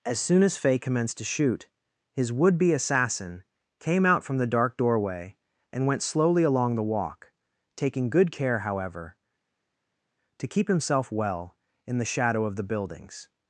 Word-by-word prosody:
As 120 Hz, -, -2 dB
soon 180 Hz, -, +4 dB
as 195 Hz, -2 st, +3 dB
Faye 130 Hz, -2 st, +2 dB
commenced 120 Hz, -2 st, -3 dB
to -, -, -9 dB
shoot, 125 Hz, 0 st, -1 dB, 0.4 s
his 125 Hz, -3 st, -2 dB
would 175 Hz, +8 st, +4 dB
be 175 Hz, -1 st, +4 dB
assassin 120 Hz, -, -1 dB, 0.4 s
came 175 Hz, +4 st, +1 dB
out 180 Hz, -1 st, +5 dB
from 135 Hz, -2 st, -3 dB
the 125 Hz, -, +1 dB
dark 120 Hz, +2 st, 0 dB
doorway 100 Hz, -7 st, -1 dB, 0.4 s
and 130 Hz, +2 st, -1 dB
went 140 Hz, -, 0 dB
slowly 165 Hz, +2 st, +3 dB
along 125 Hz, -6 st, +2 dB
the 110 Hz, -, -1 dB
walk, 105 Hz, -2 st, -5 dB, 0.4 s
taking 130 Hz, -3 st, -2 dB
good 175 Hz, +1 st, +4 dB
care, 130 Hz, -6 st, -1 dB
however, 95 Hz, -5 st, -7 dB, 1.2 s
to -, -, -6 dB
keep 210 Hz, +1 st, -1 dB
himself 140 Hz, -, 0 dB
well 95 Hz, -5 st, -4 dB, 0.3 s
in 125 Hz, 0 st, -3 dB
the 115 Hz, -2 st, -2 dB
shadow 115 Hz, -4 st, +1 dB
of 100 Hz, -2 st, -6 dB
the 110 Hz, -, -4 dB
buildings. 100 Hz, -4 st, -8 dB
125 Hz, 165 wpm, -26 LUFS, 110-145 Hz, 1.2 s, out